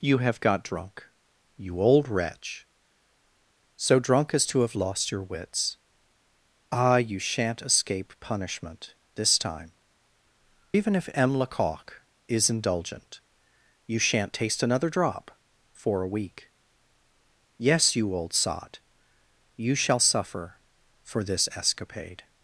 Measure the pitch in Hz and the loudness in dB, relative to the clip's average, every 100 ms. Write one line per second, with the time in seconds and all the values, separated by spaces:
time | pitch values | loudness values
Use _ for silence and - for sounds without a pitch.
0 | 143 131 123 110 113 98 - 85 90 - | 4 4 2 2 2 2 -2 -8 -8 -16
1 | - _ _ _ _ - 95 87 107 143 | -20 _ _ _ _ -14 -8 2 6 6
2 | 139 98 85 - - - _ _ _ _ | 4 -2 -2 -6 -14 -14 _ _ _ _
3 | _ _ _ _ _ _ _ - - 131 | _ _ _ _ _ _ _ -8 2 4
4 | 123 127 147 147 - 135 117 104 95 98 | 4 2 2 0 2 2 0 0 -4 -2
5 | - 101 95 82 92 - - - _ _ | -4 -4 -6 -10 -8 -4 -4 -6 _ _
6 | _ _ _ _ _ _ _ 123 127 123 | _ _ _ _ _ _ _ 0 4 4
7 | 117 95 - - 113 117 110 - - 95 | 2 -4 -4 -2 -2 -2 0 0 2 -6
8 | 92 - - 104 92 - 82 82 - _ | -6 -16 -6 -4 -4 -8 -10 -14 -20 _
9 | _ - 110 - 95 78 82 _ _ _ | _ -2 2 2 0 -6 -14 _ _ _
10 | _ _ _ _ _ _ _ 208 214 190 | _ _ _ _ _ _ _ 0 2 0
11 | - 147 131 135 127 - 87 78 - - | 0 2 2 2 0 0 -2 -2 -14 -20
12 | _ _ - 117 110 113 110 87 82 - | _ _ -2 0 2 2 0 0 -4 -12
13 | _ - _ _ _ _ _ _ - 113 | _ -20 _ _ _ _ _ _ -6 -2
14 | - 117 101 - 110 - 123 127 160 185 | 2 2 -2 -4 -4 0 0 2 0 0
15 | 165 - - - _ _ _ - - 95 | 0 -2 -14 -20 _ _ _ -6 -2 -2
16 | 92 104 98 - - _ _ _ _ _ | -2 -4 -6 -12 -20 _ _ _ _ _
17 | _ _ _ _ _ _ 120 160 - 117 | _ _ _ _ _ _ 2 4 2 2
18 | 107 90 85 - - 80 - - _ _ | 0 -2 -2 -2 -2 -4 -10 -20 _ _
19 | _ _ _ _ _ - 113 139 - 123 | _ _ _ _ _ -6 -2 0 2 2
20 | - 113 92 92 87 - _ _ _ _ | 4 2 -4 -8 -10 -16 _ _ _ _
21 | - 117 98 92 - - - - - - | -6 -6 -2 -2 -2 -2 -4 -4 -10 -12
22 | 85 90 _ _ | -14 -16 _ _